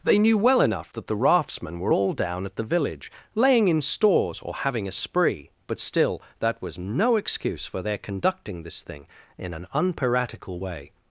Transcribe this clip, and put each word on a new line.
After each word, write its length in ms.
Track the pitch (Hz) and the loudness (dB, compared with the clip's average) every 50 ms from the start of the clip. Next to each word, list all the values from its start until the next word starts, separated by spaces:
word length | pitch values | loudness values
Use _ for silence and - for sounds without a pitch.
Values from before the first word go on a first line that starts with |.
| - | 4
They 140 | 185 196 | 4 4
knew 200 | 208 214 226 226 | 6 6 4 4
well 240 | 208 202 240 269 240 | 6 4 4 4 6
enough 300 | 160 117 101 80 78 - - | 4 2 2 -2 -6 -8 -10
that 120 | 117 - | -10 -4
the 100 | - 107 | -4 -2
raftsmen 640 | 104 120 147 175 175 147 - - - 87 78 85 85 | 2 4 4 4 4 2 -2 -6 -8 -6 -6 -6 -2
were 140 | 87 104 | 2 2
all 220 | 156 185 294 196 160 | 2 4 2 0 0
down 320 | 120 104 87 90 92 95 | -2 -2 -2 -2 -4 -4
at 100 | 95 _ | -4 _
the 80 | - 113 | -6 -4
village 480 | 110 160 175 147 98 80 73 - - - - - _ _ | -2 0 0 0 -2 -4 -6 -12 -16 -18 -20 -20 _ _
laying 320 | 214 247 269 262 233 220 | 2 4 4 4 4 4
in 140 | 185 160 156 | 4 4 2
stores 580 | - - - - - 208 185 139 104 87 82 - | 2 -2 0 2 4 4 6 4 2 2 -4 -6
or 140 | - - 87 | -8 -8 -6
having 320 | - - 139 123 117 98 | -2 -2 -2 -2 -2 -4
a 60 | 95 90 | -4 -4
spree, 580 | - - - - 180 180 147 101 76 69 - _ _ _ | -6 -8 -2 0 2 2 2 0 -2 -10 -20 _ _ _
but 120 | - 113 - | -6 -4 -4
still 420 | - - - 170 151 117 92 - - - _ _ | -4 -2 2 2 2 2 0 -4 -8 -18 _ _
that 220 | - 113 117 _ | -2 -2 -2 _
was 180 | - 87 76 90 | -6 -8 -6 -6
no 380 | 90 98 110 143 208 254 233 | -6 -4 -2 0 2 2 2
excuse 480 | 220 - - - - - 120 87 78 - | 0 0 -2 -4 -2 -2 -2 -4 -4 -8
for 160 | - - 92 | -8 -6 -4
their 160 | 90 107 104 | -4 -4 -4
conducting 640 | 101 - - 98 95 - - - _ _ 113 90 85 80 | -4 -4 -6 -6 0 0 0 -2 _ _ -8 -8 -8 -8
this 180 | 82 - - | -8 -8 -8
thing 240 | - - 76 71 73 _ - - - _ _ | -8 -10 -12 -12 -14 _ -20 -20 -20 _ _
in 160 | - - 90 87 | -10 -8 -8 -6
an 140 | 80 87 - - | -8 -10 -4 -2
unpiratical 880 | 143 175 185 165 - 139 123 120 127 123 - - - - - 92 90 | -2 -2 -2 -2 -2 0 0 2 0 0 -2 -8 -12 -10 -8 -8 -6
way. 340 | 95 92 87 76 71 - _ _ _ _ | -6 -6 -8 -8 -12 -16 _ _ _ _